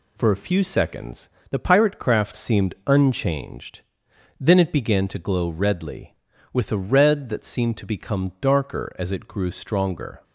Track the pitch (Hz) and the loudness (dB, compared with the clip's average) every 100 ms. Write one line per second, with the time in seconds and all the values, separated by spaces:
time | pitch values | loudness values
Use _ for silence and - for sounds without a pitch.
0 | _ _ 113 98 - 185 190 104 80 52 | _ _ 0 0 0 0 0 0 -2 -4
1 | 55 58 - _ _ 131 - 190 220 - | -12 -14 -20 _ _ -6 2 4 4 0
2 | - 113 104 - - 107 95 - - 143 | 0 2 0 -6 0 2 2 -2 2 4
3 | 139 123 - 78 52 58 - - _ _ | 4 2 -4 -4 -8 -14 -16 -20 _ _
4 | _ _ _ _ 131 180 170 147 117 98 | _ _ _ _ 4 6 4 0 2 0
5 | 95 95 101 92 87 80 101 92 80 58 | 0 -4 -2 -2 -2 -2 -2 -2 -6 -10
6 | - _ _ _ _ 127 - 104 95 135 | -16 _ _ _ _ -4 -2 -4 2 4
7 | 147 147 127 110 - - 117 110 101 104 | 4 2 -4 -8 -6 -2 -2 -2 -6 -8
8 | - 98 95 _ 135 139 135 73 55 - | -4 -4 -4 _ 0 0 0 -6 -8 -6
9 | 90 92 - 104 92 - - 101 98 82 | -4 -4 -6 -4 -4 -4 -4 -2 -2 -4
10 | 50 - _ | -10 -14 _